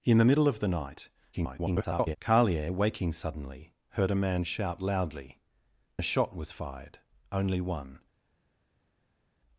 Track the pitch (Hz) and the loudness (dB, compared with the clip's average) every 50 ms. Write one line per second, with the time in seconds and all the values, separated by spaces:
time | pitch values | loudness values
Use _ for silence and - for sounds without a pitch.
0 | _ 127 117 113 113 120 139 151 151 143 117 - 107 98 90 82 71 69 - - | _ 6 6 8 8 6 6 6 4 2 2 2 0 0 0 0 -2 -6 -10 -14
1 | - - _ _ _ _ - 90 82 65 65 - 87 82 90 92 - 90 85 85 | -18 -18 _ _ _ _ -4 -4 -4 -4 -2 -4 -2 0 0 0 0 0 -2 0
2 | - 80 76 _ - - 113 117 123 104 87 78 76 80 92 92 101 110 - - | 0 -2 -4 _ 0 4 4 4 6 4 2 0 -2 -2 0 0 0 0 0 0
3 | 98 85 80 - - 80 71 76 71 67 67 65 78 - _ _ _ _ - - | -2 -2 -2 -2 -6 -6 -6 -6 -10 -10 -12 -14 -18 -20 _ _ _ _ 0 0
4 | 98 92 98 98 98 95 92 90 90 - - - 104 90 85 - 92 98 98 92 | 0 2 2 0 2 2 0 0 -2 -2 -4 -4 -4 -4 -4 -2 -2 0 0 0
5 | 92 78 73 73 67 65 - _ _ _ _ _ _ _ _ _ _ _ _ - | 0 -2 -4 -10 -14 -14 -20 _ _ _ _ _ _ _ _ _ _ _ _ -6
6 | 87 - - 139 120 - 95 87 76 - - - 85 69 67 67 71 76 - - | -4 -2 0 0 0 0 -2 -8 -8 -8 -8 -8 -10 -10 -10 -12 -16 -18 -20 -20
7 | _ _ _ _ _ _ 101 98 98 95 92 90 90 90 87 73 69 67 67 - | _ _ _ _ _ _ -2 -2 0 0 0 0 0 -2 -4 -4 -6 -10 -16 -20
8 | _ _ _ _ _ _ _ _ _ _ _ _ _ _ _ _ _ _ _ _ | _ _ _ _ _ _ _ _ _ _ _ _ _ _ _ _ _ _ _ _
9 | _ _ _ _ _ _ _ _ _ _ _ | _ _ _ _ _ _ _ _ _ _ _